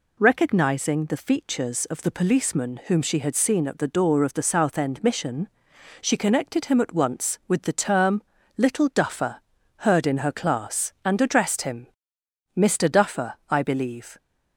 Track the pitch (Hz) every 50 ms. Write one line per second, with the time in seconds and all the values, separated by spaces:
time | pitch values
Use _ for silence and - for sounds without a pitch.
0 | _ _ _ _ 202 233 254 - 339 294 - 185 151 135 139 131 - - 147 151
1 | 156 151 151 - - - 135 - _ - - - 131 120 123 - - - 160 -
2 | - 175 - - 180 185 247 269 - - - 151 123 123 127 123 - - 190 160
3 | 139 - - 151 127 - - - - - 220 180 147 135 - - 151 135 - 180
4 | 185 165 151 143 143 135 - - 147 - - 175 160 143 - 160 147 135 131 -
5 | - 233 - - - 135 120 139 196 - _ _ _ _ _ - - - - -
6 | - - 240 - - 202 220 285 - _ - 339 - - 277 240 233 - - 165
7 | 139 120 127 - - - - _ _ - 185 170 - - - - - - 202 190
8 | 185 190 202 208 _ _ _ _ _ _ _ - 220 262 - - 302 269 _ 190
9 | 160 - - - 139 120 117 - _ _ _ _ _ _ _ _ - 220 185 165
10 | 139 147 135 135 131 147 - - - 170 135 113 104 - - - - - _ _
11 | _ 190 190 202 262 254 - 247 190 - - - - 139 120 120 123 _ _ _
12 | _ _ _ _ _ _ _ _ _ _ _ 175 196 208 - - 180 156 139 196
13 | 208 - - - 123 113 - _ _ _ 151 147 143 143 135 131 131 123 117 120
14 | - - - - _ _ _ _ _ _ _